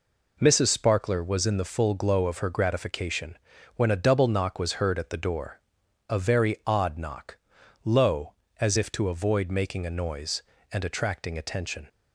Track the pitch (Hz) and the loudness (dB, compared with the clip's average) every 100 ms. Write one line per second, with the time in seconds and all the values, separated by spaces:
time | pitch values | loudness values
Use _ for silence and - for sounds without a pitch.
0 | _ _ _ _ 143 - 131 - 113 107 | _ _ _ _ 4 6 2 2 4 4
1 | - 90 87 95 98 98 87 - 110 98 | 2 -2 0 0 0 0 -2 0 0 2
2 | 101 98 90 85 95 85 95 87 101 - | 2 2 2 -2 -4 0 0 0 -8 -6
3 | 87 - 80 - _ - - - 117 101 | -6 -6 -8 -16 _ -20 -20 0 2 4
4 | 127 135 127 104 92 - 87 - 98 87 | 4 4 4 2 0 -2 -6 0 0 0
5 | 82 85 90 82 67 - _ _ _ _ | -4 -4 -4 -4 -8 -16 _ _ _ _
6 | - 107 92 120 110 104 - 107 90 78 | -4 -2 2 2 2 0 0 0 0 -2
7 | 80 64 - - _ _ - _ 113 123 | -10 -10 -16 -20 _ _ -20 _ 0 4
8 | 120 76 78 _ _ _ 110 104 101 - | 4 2 -6 _ _ _ 0 0 -2 -2
9 | 101 85 104 104 90 95 98 95 87 87 | -4 -2 0 0 0 -2 -2 -4 -6 -4
10 | 85 73 76 - _ _ _ 107 92 - | -4 -6 -6 -8 _ _ _ -6 -6 -4
11 | 107 87 90 80 - 98 87 - 73 _ | -4 -4 -6 -8 -6 -6 -6 -10 -14 _
12 | _ | _